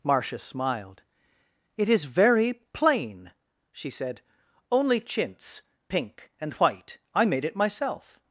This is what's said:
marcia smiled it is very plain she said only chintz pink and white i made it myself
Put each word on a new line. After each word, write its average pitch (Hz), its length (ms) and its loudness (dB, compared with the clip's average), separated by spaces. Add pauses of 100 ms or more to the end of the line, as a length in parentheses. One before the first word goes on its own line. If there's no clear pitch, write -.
marcia 131 360 0
smiled 120 640 -6 (720)
it 208 120 0
is 202 160 4
very 220 480 4 (200)
plain 117 600 0 (400)
she - 180 -10
said 127 300 -8 (500)
only 254 300 2
chintz - 640 -6 (260)
pink 139 500 -6
and 151 140 -6
white 113 460 0 (160)
i 214 100 4
made 139 200 0
it 165 100 -4
myself 208 640 -4 (120)